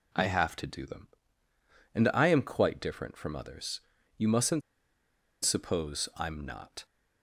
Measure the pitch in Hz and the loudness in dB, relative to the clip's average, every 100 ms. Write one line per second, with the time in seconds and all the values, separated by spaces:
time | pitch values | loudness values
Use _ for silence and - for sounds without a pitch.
0 | _ - 95 95 82 - 73 - 67 - | _ 0 2 2 2 0 -8 -8 -10 -10
1 | - _ _ _ _ _ _ - _ - | -14 _ _ _ _ _ _ -20 _ 2
2 | 113 - 160 156 - - 92 - 82 - | 2 4 6 6 2 2 2 2 -6 -6
3 | - - - 71 - 69 - - _ _ | -10 -8 -8 -8 -10 -12 -10 -12 _ _
4 | _ _ 110 113 120 160 - _ _ _ | _ _ 2 4 2 0 -4 _ _ _
5 | _ _ _ _ - - - 90 76 71 | _ _ _ _ 0 0 0 -2 -2 -6
6 | - - 82 76 69 55 - - - _ | -8 -6 -6 -6 -8 -10 -12 -16 -18 _
7 | _ _ | _ _